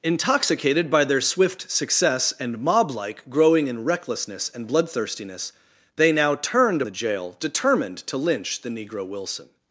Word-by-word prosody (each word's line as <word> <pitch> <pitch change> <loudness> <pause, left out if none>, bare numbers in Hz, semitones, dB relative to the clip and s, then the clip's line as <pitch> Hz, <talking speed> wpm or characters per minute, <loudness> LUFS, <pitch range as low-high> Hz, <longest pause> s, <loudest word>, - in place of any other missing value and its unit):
Intoxicated 165 - +2
by 155 -2 +5
their 140 -1 +1
swift 185 +7 +1
success 130 -3 +2
and, 120 -4 -6
mob 230 - +3
like, 105 -4 -8
growing 160 +2 +4
in 120 -3 -7
recklessness 170 - -3
and 120 -2 -11
bloodthirstiness, 110 - -3 0.5
they 160 +1 +6
now 145 -1 +3
turned 190 - +2
the 105 - -9
jail 95 -2 -5
determined 160 - 0
to - - -7
lynch - - -2
the - - -9
Negro 110 -3 -8
Wilson. 95 0 -8
145 Hz, 150 wpm, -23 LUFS, 110-165 Hz, 0.5 s, they